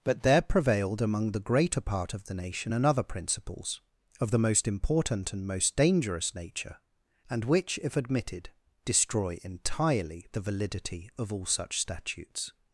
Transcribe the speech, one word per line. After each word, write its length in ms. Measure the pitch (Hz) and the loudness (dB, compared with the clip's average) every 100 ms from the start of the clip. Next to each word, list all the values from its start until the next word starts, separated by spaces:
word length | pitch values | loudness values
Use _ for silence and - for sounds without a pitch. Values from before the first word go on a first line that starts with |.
But 200 | - 127 | 0 2
there 180 | 131 143 | 4 4
prevailed 600 | - 196 131 101 98 107 | 4 2 4 2 2 0
among 300 | 110 107 110 | 0 2 0
the 80 | 104 | -2
greater 420 | 98 123 175 - | 2 2 4 0
part 320 | - 98 87 | 0 -2 -2
of 100 | 101 | -8
the 100 | - | -8
nation 400 | 95 90 - 113 | -8 -6 -6 -2
another 320 | 113 139 131 | 2 4 2
principles, 760 | 107 95 82 - - 87 - - _ _ _ - | -2 -6 -4 -6 -6 -10 -8 -10 _ _ _ -4
of 100 | 113 | 2
the 80 | 113 | 4
most 280 | 110 107 113 | 4 2 0
important 680 | 101 - 160 - 104 95 | 0 2 2 2 -2 -2
and 120 | 98 95 | -4 -4
most 300 | 95 - - | -2 0 4
dangerous 580 | 156 185 113 85 - | 4 4 2 -2 -4
nature; 460 | 90 85 - - - _ _ _ _ - | -8 -10 -10 -10 -14 _ _ _ _ -4
and 140 | 120 | -2
which, 340 | 113 175 - - | 2 2 2 -6
if 140 | 147 151 | -2 -2
admitted, 540 | 123 131 - 90 - _ _ _ | 0 -2 -2 -10 -14 _ _ _
destroy 560 | - - - 110 95 85 | 0 2 2 0 -2 -4
entirely 840 | 92 90 - - 160 123 80 82 - | -10 -4 -2 2 4 2 0 -10 -8
the 80 | 113 | -6
validity 720 | 98 101 101 98 - 90 95 - | -4 -2 -2 -4 -6 -10 -12 -8
of 140 | 107 | -6
all 140 | 101 92 | -4 -2
such 340 | - 87 - | -4 -2 -6
statutes. 720 | - 87 - - - - - _ _ | -4 -6 -8 -10 -12 -10 -10 _ _